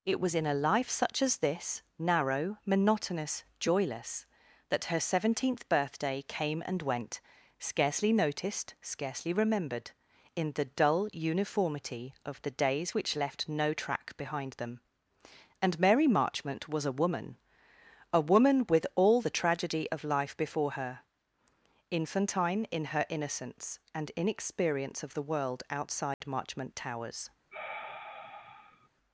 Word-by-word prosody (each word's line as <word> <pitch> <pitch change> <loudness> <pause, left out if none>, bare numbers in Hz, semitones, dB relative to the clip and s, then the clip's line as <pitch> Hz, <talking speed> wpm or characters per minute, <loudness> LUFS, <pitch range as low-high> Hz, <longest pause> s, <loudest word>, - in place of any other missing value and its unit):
It 190 - +1
was 185 -1 +1
in 160 -2 +1
a 145 - +2
life 155 - +3
such - - +1
as 265 -2 +4
this, 155 +5 -1 0.2
narrow, 165 +2 +1
monotonous, 195 -5 +2 0.2
joyless, 165 - 0 0.4
that - - +1
her 165 -1 0
seventeenth 230 +6 +1
birthday 140 -1 0
came 155 +3 -3
and 185 -1 -2
went, 120 -6 -3 0.4
scarcely 155 +9 +2
noticed, 190 0 0
scarcely 140 +4 -4
remembered, 195 - 0 0.5
in 155 -3 -1
the 145 - 0
dull 155 +9 +3
uniformity 160 - -2
of 145 -2 -9
the 145 - -3
days 140 +5 +1
which 210 -6 0
left 140 0 -2
no 150 0 +1
track 155 - -4
behind 140 -2 -5
them; 120 0 -8 0.8
and 180 -3 +2
Mary 215 +12 +7
Marchmont 160 - +1
was 150 -1 -2
a 140 - 0
woman, 170 +6 -1 0.7
a 170 - +7
woman 240 - +7
with 160 -3 +4
all 215 +7 +7
the - - -1
tragedy 170 -2 +1
of 160 -3 -4
life 140 -1 0
before 150 -2 -1
her; 125 -2 -6 0.9
infantine 185 +3 +1
in 160 -2 -2
her 150 0 0
innocence 145 -5 -5 0.2
and 155 -2 -5
inexperience 165 -7 -1
of 145 - -10
the 150 - -2
world 140 -4 -2
outside 145 0 -3
Marchmont 130 -1 -6
Towers. 115 -2 -7
155 Hz, 130 wpm, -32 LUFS, 140-185 Hz, 0.9 s, Mary